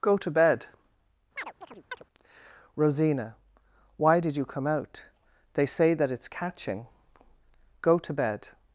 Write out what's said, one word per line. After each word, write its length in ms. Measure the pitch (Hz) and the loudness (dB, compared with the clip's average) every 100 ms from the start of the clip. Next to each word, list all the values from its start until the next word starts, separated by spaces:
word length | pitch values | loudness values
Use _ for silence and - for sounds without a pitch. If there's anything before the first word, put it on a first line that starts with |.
Go 160 | 214 202 | 2 2
to 140 | 180 | 2
bed. 340 | 156 165 120 - _ _ _ _ _ _ 539 - - - 370 _ 480 - - _ - - - _ - | 4 4 4 -4 _ _ _ _ _ _ -16 -16 -16 -20 -20 _ -20 -20 -20 _ -20 -20 -20 _ 0
Rosina 600 | 151 143 156 139 110 110 _ _ _ _ _ - | 0 2 2 0 -4 -14 _ _ _ _ _ 0
Why 240 | 151 170 | 4 4
did 160 | 165 143 | 2 -4
you 80 | |
come 240 | 131 143 139 | -6 -4 -2
out? 400 | 151 - - - _ _ _ _ | -4 -6 -16 -20 _ _ _ _
They 120 | - 143 | -2 0
say 280 | - 165 | 2 2
that 180 | 160 139 | 2 -2
it's 160 | 123 - | -2 -10
catching. 600 | - 175 - - 101 120 _ _ _ _ _ _ _ _ _ | -8 -10 -8 -8 -8 -12 _ _ _ _ _ _ _ _ _
Go 180 | 165 170 | 2 2
to 140 | - | 0
bed. 440 | 143 120 104 - _ _ | -4 -2 -4 -10 _ _